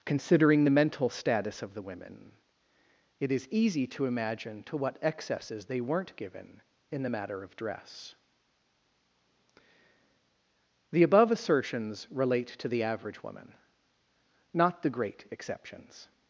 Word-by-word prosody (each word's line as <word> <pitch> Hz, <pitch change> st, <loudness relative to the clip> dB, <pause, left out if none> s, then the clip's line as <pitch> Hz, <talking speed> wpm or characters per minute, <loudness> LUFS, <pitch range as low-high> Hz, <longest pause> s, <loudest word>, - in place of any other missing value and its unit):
Considering 150 Hz, 0 st, +5 dB
the 145 Hz, -, +6 dB
mental 145 Hz, -3 st, +4 dB
status 105 Hz, -2 st, -2 dB
of 100 Hz, -, -10 dB
the 105 Hz, -, -9 dB
women, 95 Hz, -2 st, -15 dB, 0.9 s
it 140 Hz, -1 st, -2 dB
is 130 Hz, -, -1 dB
easy 220 Hz, -, +2 dB
to 135 Hz, -, -3 dB
imagine 110 Hz, -3 st, -4 dB
to 155 Hz, -, -9 dB
what 135 Hz, -3 st, -3 dB
excesses 135 Hz, -8 st, -4 dB
they 130 Hz, -2 st, -4 dB
weren't 160 Hz, +9 st, -3 dB
given -, -, -14 dB, 0.3 s
in 145 Hz, -3 st, -5 dB
the 125 Hz, -, -3 dB
matter 105 Hz, -4 st, -6 dB
of 95 Hz, -, -18 dB
dress." -, -, -10 dB, 2.8 s
The 170 Hz, +2 st, +7 dB
above 215 Hz, +6 st, +8 dB
assertions 125 Hz, -, -1 dB
relate 125 Hz, -2 st, 0 dB
to -, -, -8 dB
the 120 Hz, -2 st, -1 dB
average 110 Hz, -2 st, -6 dB
woman, -, -, -15 dB, 1.0 s
not 175 Hz, +1 st, +3 dB
the 155 Hz, -, +1 dB
great 120 Hz, -5 st, -6 dB
exceptions. -, -, -12 dB
130 Hz, 130 wpm, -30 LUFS, 110-155 Hz, 2.8 s, above